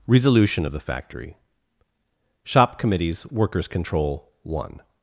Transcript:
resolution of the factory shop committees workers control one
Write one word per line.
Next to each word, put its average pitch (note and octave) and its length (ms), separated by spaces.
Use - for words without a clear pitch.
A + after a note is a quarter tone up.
resolution A#2 580
of C#2+ 80
the D2 80
factory C2+ 560
shop - 340
committees E2+ 540
workers G#2 340
control D2+ 640
one D#2 380